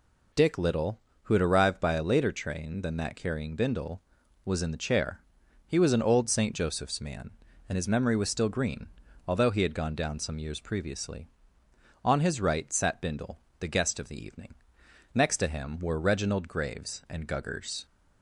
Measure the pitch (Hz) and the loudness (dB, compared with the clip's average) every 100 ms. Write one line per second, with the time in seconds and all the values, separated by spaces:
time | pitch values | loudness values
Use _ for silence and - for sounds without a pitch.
0 | _ _ _ - 156 - 87 80 82 110 | _ _ _ 2 2 4 0 2 -2 -4
1 | _ _ - 107 90 92 95 92 85 80 | _ _ 2 4 6 6 6 4 0 2
2 | 80 139 123 - - 80 78 95 87 82 | 2 2 2 -4 -8 -8 -6 -6 -4 -4
3 | 80 - 92 78 78 80 127 101 76 85 | -4 -4 -4 -4 -6 -2 -2 -2 -4 -10
4 | _ _ _ _ - 90 85 78 - 117 | _ _ _ _ -2 0 0 -4 2 2
5 | 65 - _ _ _ _ _ 165 170 120 | 2 -6 _ _ _ _ _ 4 6 6
6 | 110 120 117 - 107 - 80 - 69 - | 6 4 4 0 0 0 -2 -2 -8 -8
7 | 71 65 - - - - - 92 92 113 | -8 -10 -12 -16 -20 -20 -4 -2 0 2
8 | 127 110 101 - 110 117 123 69 - - | 2 2 0 0 0 0 -2 -4 -12 -18
9 | - - - 92 120 104 87 78 78 78 | -20 -12 -2 2 4 4 0 0 -4 -2
10 | 78 76 - 78 78 73 - 104 82 65 | -4 -4 -6 -6 -6 -8 -6 -6 -6 -10
11 | - 71 - _ _ _ _ _ _ _ | -10 -12 -14 _ _ _ _ _ _ _
12 | - 143 170 139 92 78 - - 92 - | 0 2 2 2 2 2 -2 0 0 -2
13 | 87 73 71 76 _ _ 85 92 85 - | -6 -6 -10 -14 _ _ -2 0 0 -4
14 | - 64 52 - - - _ _ - - | -10 -12 -14 -14 -18 -20 _ _ -20 -20
15 | _ 120 151 - 87 76 69 82 87 80 | _ 0 2 2 0 -2 -6 -4 -2 0
16 | 90 101 101 101 87 - 71 - - - | 2 2 2 -2 -2 -4 -4 -6 -12 -12
17 | - 82 76 69 - - - - - _ | -10 -10 -4 -6 -4 -10 -8 -12 -12 _
18 | _ _ | _ _